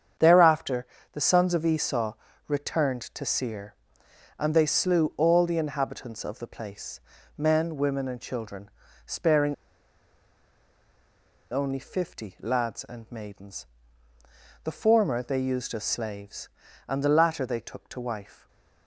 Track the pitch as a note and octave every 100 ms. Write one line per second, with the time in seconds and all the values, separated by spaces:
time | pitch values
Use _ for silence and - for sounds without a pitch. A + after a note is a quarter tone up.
0 | _ _ D#3+ F3+ E3 D#3 - B2 - -
1 | _ D3+ - F3+ F3+ E3+ E3 D#3 - B2+
2 | A2 - _ _ - C#3+ - E3 C#3+ B2
3 | - - C#3+ - B2 G#2+ G2+ _ _ _
4 | _ - - - D3+ D#3 D3+ - F#3 F3
5 | D#3 - E3 F3 E3+ E3+ D3+ C#3+ C3 -
6 | A#2+ A2 D#2+ A2 A#2 - G#2+ G2+ - -
7 | _ - - - D#3 D#3 E3 D3 C#3+ C#3
8 | C3 B2 - B2 A2 G2 G2+ _ - -
9 | - - E3 D3+ D3 D3 _ _ _ _
10 | _ _ _ _ _ _ _ _ _ _
11 | _ _ _ _ _ B2+ C#3 C3+ - F#3
12 | F3 - G#2 - A2 B2 A#2 - - A#2+
13 | A2 A#2 G#2+ G2+ G2+ - - _ _ _
14 | _ _ - - - - - - G#3+ A3+
15 | F#3 A#2+ B2 C3+ C3 B2+ - A2+ - -
16 | A2 G2+ G2+ - - _ - - - C#3
17 | C#3+ D3+ E3 D3+ B2+ A#2+ - - _ B2+
18 | B2 G#2+ G2+ - _ _ _ _